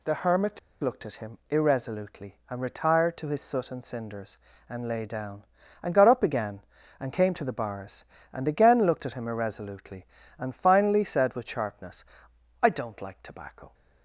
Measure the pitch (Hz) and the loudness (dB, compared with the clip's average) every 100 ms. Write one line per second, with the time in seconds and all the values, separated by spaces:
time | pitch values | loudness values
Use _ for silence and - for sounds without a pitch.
0 | - 151 185 180 202 - _ _ 135 - | -4 -2 2 2 0 -6 _ _ -6 -6
1 | 110 - 110 117 _ 151 151 131 - 107 | -14 -12 -12 -14 _ 0 2 2 -2 -8
2 | 104 - 101 _ _ 123 127 - 160 165 | -10 -14 -16 _ _ -6 -6 -2 2 4
3 | 170 170 147 147 - 135 - 127 - 120 | 2 -2 -6 -4 -2 -4 -4 -12 -10 -10
4 | 110 101 98 - _ _ _ 123 120 113 | -8 -10 -12 -18 _ _ _ -8 -4 -6
5 | 110 113 104 101 _ _ - - 175 180 | -6 -8 -8 -12 _ _ -20 -10 2 8
6 | 208 254 156 135 104 98 _ _ - - | 8 8 4 0 -2 -6 _ _ -20 -10
7 | 135 - 185 - 131 117 107 98 92 - | -6 2 2 2 -4 -2 -4 -4 -10 -16
8 | - - - 127 135 151 220 240 190 156 | -18 -20 -14 -4 -4 6 6 8 4 0
9 | 131 131 117 117 113 101 101 98 - 95 | -4 -6 -6 -2 -4 -4 -10 -12 -14 -16
10 | - - - - 131 - 185 196 208 208 | -16 -20 -20 -10 -10 0 4 6 4 2
11 | 202 143 131 123 - - 107 _ - - | 0 0 0 -2 -8 -4 -6 _ -14 -14
12 | - - - _ _ _ 233 - 120 107 | -18 -20 -20 _ _ _ 0 0 -10 -10
13 | 95 - - - 73 - - _ _ _ | -14 -12 -18 -16 -18 -18 -20 _ _ _